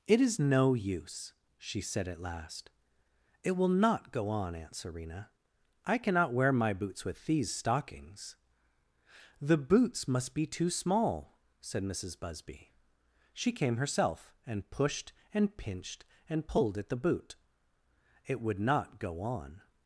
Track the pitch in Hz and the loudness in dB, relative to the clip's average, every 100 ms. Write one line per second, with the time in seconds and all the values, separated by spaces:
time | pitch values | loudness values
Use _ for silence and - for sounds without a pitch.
0 | - 233 262 208 143 131 131 123 98 87 | 6 6 6 4 4 6 6 4 0 -4
1 | 78 - - _ _ _ - 104 - 107 | -6 -14 -14 _ _ _ -8 -6 -4 -4
2 | 92 85 90 85 80 - - _ _ _ | -4 -6 -8 -8 -10 -14 -16 _ _ _
3 | _ _ _ _ - 185 185 185 226 208 | _ _ _ _ -4 2 4 6 4 4
4 | - 131 104 107 90 82 80 - 90 82 | -2 -4 -2 -2 -2 -6 -10 -12 -10 -10
5 | 82 85 104 _ _ _ _ _ - 233 | -10 -10 -12 _ _ _ _ _ -4 -2
6 | 220 175 165 120 135 131 110 95 101 - | 2 2 2 2 4 4 2 0 -4 -6
7 | 95 87 - 160 113 - 117 131 - - | -8 -6 -2 0 0 -2 0 0 -2 -16
8 | 69 101 - - _ _ _ _ _ _ | -16 -16 -18 -18 _ _ _ _ _ _
9 | _ - - _ 143 165 135 208 240 - | _ -20 -20 _ 2 2 6 6 6 0
10 | - 127 127 147 156 - 175 - 180 202 | 0 0 0 -4 -4 0 0 0 0 2
11 | 202 80 71 _ _ _ - 113 98 92 | 2 -2 -10 _ _ _ -6 -4 -4 -4
12 | 95 - 87 80 - 73 - _ _ _ | -8 -8 -10 -10 -14 -16 -20 _ _ _
13 | _ _ _ - 247 240 135 113 139 - | _ _ _ -4 -4 0 0 0 0 0
14 | 135 78 - _ - 104 - - 143 - | 0 -2 -14 _ -8 -8 -6 0 0 0
15 | - _ _ 208 202 - 104 92 87 - | -12 _ _ 0 0 0 -8 -8 -10 -16
16 | - _ - 160 151 - 113 98 98 127 | -20 _ -6 -6 0 0 2 -2 -6 -2
17 | 175 117 - - _ _ _ _ _ _ | 0 -2 -4 -20 _ _ _ _ _ _
18 | _ _ - 123 110 98 110 143 85 98 | _ _ -8 -4 -2 0 2 2 0 -8
19 | 101 82 107 120 69 90 - _ | -6 -4 -4 -4 -8 -16 -20 _